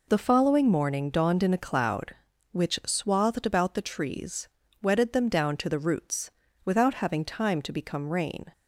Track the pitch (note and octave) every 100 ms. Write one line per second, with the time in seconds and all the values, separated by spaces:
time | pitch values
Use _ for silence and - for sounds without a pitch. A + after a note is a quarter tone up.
0 | _ G#3 - B3+ C4+ C#4+ C4+ D#3+ C#3+ C#3
1 | C#3+ E3 E3 F3+ F#3+ F#3 - C#3 A#2 G2
2 | - - _ _ _ F3 E3+ - - -
3 | - G3 G#3+ A#3 A#3 F#3+ F3+ - - -
4 | C#3+ - - - - _ _ _ G3 G#3
5 | A#3+ B3+ A#3+ E3+ D3 D3 E3+ D3+ D#3+ D#3
6 | _ - - _ _ _ - G3 B3+ -
7 | F3+ D#3 D#3+ - A3 E3 - C#3+ - C#3+
8 | D3 F3+ D#3 - - _